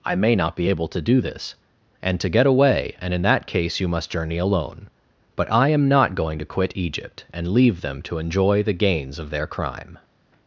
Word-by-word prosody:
I - - -1
may 110 +5 +3
not 80 -4 -1
be 90 +1 -1
able 85 -4 0
to 90 - -5
do 125 +11 +3
this 125 - -5 0.5
and 90 -2 -1
to - - -1
get 120 +4 +4
away, 135 0 +4
and 90 0 -3
in 90 - -2
that - - +3
case 85 0 -2
you 95 - -1
must 85 -1 -3
journey 80 -1 -4
alone; 90 -2 -2 0.4
but - - -3
I 120 +6 +4
am 145 -2 +3
not 135 -7 +4
going 80 -3 -3
to 75 - -7
quit 95 +3 -3
Egypt 85 -5 -6
and 85 0 -6
leave 115 -2 +4
them 70 -2 -7
to 85 - -6
enjoy 95 +5 +1
the 105 -1 -1
gains 80 -8 -1
of 75 -2 -10
their 75 0 -3
crime." - - -8
90 Hz, 220 wpm, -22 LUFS, 80-105 Hz, 0.5 s, get